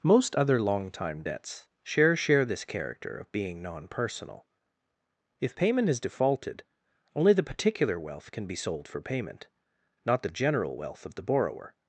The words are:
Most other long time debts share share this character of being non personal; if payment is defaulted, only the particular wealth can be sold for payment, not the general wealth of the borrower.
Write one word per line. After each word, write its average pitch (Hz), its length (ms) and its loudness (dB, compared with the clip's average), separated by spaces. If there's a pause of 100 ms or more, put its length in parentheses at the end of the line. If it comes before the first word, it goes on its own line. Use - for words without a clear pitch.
Most 220 320 6
other 139 280 4
long 101 280 0
time 80 340 -6
debts - 460 -8 (140)
share 160 340 4
share 139 300 4
this 104 180 -4
character - 540 -8
of - 140 -14
being 90 320 -4
non 85 240 -8
personal; - 580 -6 (960)
if - 160 -4
payment 226 320 2
is 131 140 2
defaulted, - 640 -2 (520)
only 170 160 6
the 190 180 4
particular 139 480 0
wealth 76 320 -10
can 110 160 -8
be 90 120 -6
sold 78 320 -6
for - 100 -8
payment, - 480 -6 (580)
not 123 160 2
the 87 160 -4
general 120 380 0
wealth 69 300 -10
of - 100 -12
the 90 80 -10
borrower. 107 520 -2 (140)